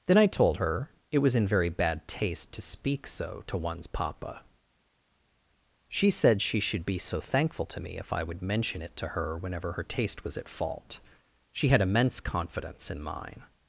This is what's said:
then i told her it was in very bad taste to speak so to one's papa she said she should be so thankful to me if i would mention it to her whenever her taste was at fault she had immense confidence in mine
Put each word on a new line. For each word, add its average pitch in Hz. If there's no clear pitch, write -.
then 185
i 214
told 92
her 87
it 147
was 135
in 110
very 95
bad 82
taste -
to -
speak -
so 95
to 98
one's 82
papa -
she -
said 117
she -
should 92
be 95
so -
thankful 139
to -
me 87
if 87
i 87
would 82
mention 101
it 82
to 80
her 82
whenever 87
her 90
taste -
was -
at -
fault -
she -
had 127
immense 110
confidence -
in 76
mine 78